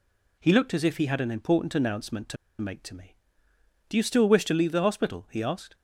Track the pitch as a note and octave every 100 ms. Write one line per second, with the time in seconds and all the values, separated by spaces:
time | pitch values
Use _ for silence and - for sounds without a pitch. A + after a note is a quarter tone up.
0 | _ _ _ _ D#3+ G#3 C4 E3 D#3+ D3
1 | C#3+ C3+ A#2+ A2+ - E3+ E3 D#3 A#2+ G#2
2 | - G#2+ - - _ - G#2 F#2 - F#2
3 | F#2 _ _ _ _ _ _ _ _ G#3+
4 | G#3+ B3 G#3 G#3+ - E3 E3+ E3+ G3 G3+
5 | - F2+ - A2 A2+ F#3 - _